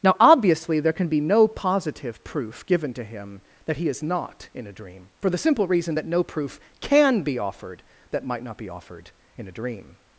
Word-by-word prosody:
Now, 190 -1 +6
obviously 170 - +6
there 160 +1 +1
can 180 +2 -2
be 155 -2 0
no 210 +8 +5
positive 175 - -4
proof 120 -7 -8
given 160 -8 0
to 125 - -8
him 100 -3 -14 0.2
that 155 -3 -3
he 165 +1 -2
is 140 - -4
not 175 +3 -6
in 125 - -11
a 100 - -15
dream, 95 -2 -18
for 195 - +1
the 180 - -2
simple 285 - +1
reason 170 -3 0
that 155 - -3
no 175 +1 0
proof 150 -4 -7 0.2
can 280 -7 +4
be 140 -4 -3
offered 100 -4 -8 0.3
that - - -4
might - - -6
not - - -11
be - - -12
offered - - -16 0.3
in - - -12
a 95 - -15
dream. 115 0 -10
160 Hz, 210 wpm, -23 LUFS, 120-185 Hz, 0.3 s, Now